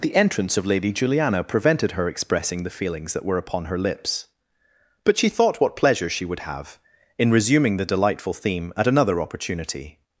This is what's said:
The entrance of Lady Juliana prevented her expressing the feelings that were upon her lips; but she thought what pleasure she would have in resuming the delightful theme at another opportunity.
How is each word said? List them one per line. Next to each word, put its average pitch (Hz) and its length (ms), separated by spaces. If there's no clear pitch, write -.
The 156 140
entrance 110 420
of 92 80
Lady 98 260
Juliana 127 520
prevented 113 480
her 87 180
expressing 87 540
the 87 60
feelings 82 440
that - 100
were 92 140
upon 87 280
her 90 120
lips; - 500
but 208 140
she 220 120
thought 226 320
what 131 140
pleasure 120 340
she - 160
would 87 140
have 73 400
in 120 140
resuming 113 460
the 95 80
delightful 95 480
theme 87 420
at - 120
another 120 340
opportunity. 78 760